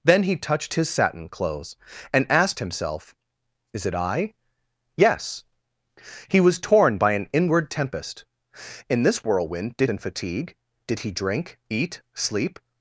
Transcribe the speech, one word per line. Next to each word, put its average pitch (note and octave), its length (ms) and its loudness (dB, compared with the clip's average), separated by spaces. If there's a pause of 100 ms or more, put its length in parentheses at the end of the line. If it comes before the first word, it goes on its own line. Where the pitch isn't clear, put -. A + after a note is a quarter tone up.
Then F#3 200 6
he F#3+ 120 0
touched - 380 -4
his E3 160 -2
satin E2+ 400 -2
clothes, D2+ 460 -6 (360)
and C3+ 160 2
asked D#3+ 300 2
himself, - 580 -6 (560)
"Is G2+ 140 -8
it F#2 80 0
I? G2 400 -2 (640)
Yes." - 480 2 (840)
He F#3+ 120 4
was F3+ 180 6
torn F3 400 4
by G#2 140 4
an G2+ 200 -2
inward E3 380 2
tempest. - 560 -6 (640)
In A#2+ 140 2
this F3 200 2
whirlwind, F#2 540 -2
did C3 140 2
and G2+ 120 -4
fatigue? G2 540 -6 (320)
Did A2+ 140 -4
he A2 100 -4
drink, G2+ 480 -4 (100)
eat, B2 320 -4 (140)
sleep? - 460 -4 (200)